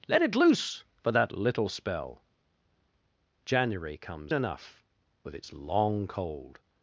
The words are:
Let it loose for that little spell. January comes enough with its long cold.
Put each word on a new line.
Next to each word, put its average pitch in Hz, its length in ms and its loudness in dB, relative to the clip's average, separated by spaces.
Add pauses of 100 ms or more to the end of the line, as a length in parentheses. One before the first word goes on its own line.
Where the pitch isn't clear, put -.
Let - 140 4
it 240 140 2
loose 311 480 4 (180)
for 117 100 2
that 113 200 4
little 104 380 0
spell. 71 520 -8 (1200)
January 98 520 0
comes 78 360 -8
enough 123 500 -4 (420)
with 73 100 -10
its - 180 -12
long 101 540 0
cold. 73 540 -8 (220)